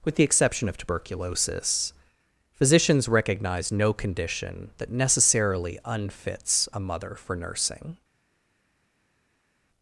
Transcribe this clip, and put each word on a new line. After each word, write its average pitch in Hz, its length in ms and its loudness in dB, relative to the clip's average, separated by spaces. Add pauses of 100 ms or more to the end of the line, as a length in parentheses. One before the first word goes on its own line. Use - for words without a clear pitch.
With 156 120 -2
the 160 80 6
exception 131 440 4
of 87 100 -4
tuberculosis, - 1160 -4 (600)
physicians 143 520 4
recognize 101 640 0
no 107 220 2
condition 90 840 -6
that - 140 -8
necessarily 104 920 2
unfits 104 840 -4
a 104 80 -8
mother 92 360 -6
for - 200 -8
nursing. 87 640 -8 (1800)